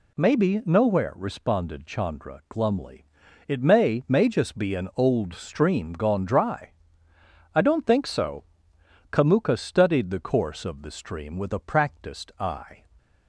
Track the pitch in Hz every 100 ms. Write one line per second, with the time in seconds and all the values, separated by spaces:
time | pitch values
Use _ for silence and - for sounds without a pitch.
0 | _ - 180 269 185 208 202 170 254 180
1 | 92 - 98 - - 101 85 73 73 -
2 | 90 73 67 67 _ 110 110 98 65 65
3 | _ _ _ _ - 139 139 220 165 113
4 | - 131 240 196 117 - 101 95 92 -
5 | 131 120 95 - - - 160 165 82 85
6 | 107 101 92 131 233 - - _ _ _
7 | _ _ _ _ _ 151 214 320 - 247
8 | - - 80 71 _ _ _ _ _ _
9 | _ - 147 214 - 117 - - 180 151
10 | 92 92 - 123 80 - 90 71 73 -
11 | - 82 73 87 98 98 - 156 147 -
12 | - 69 - _ 95 71 - - _ _
13 | _ _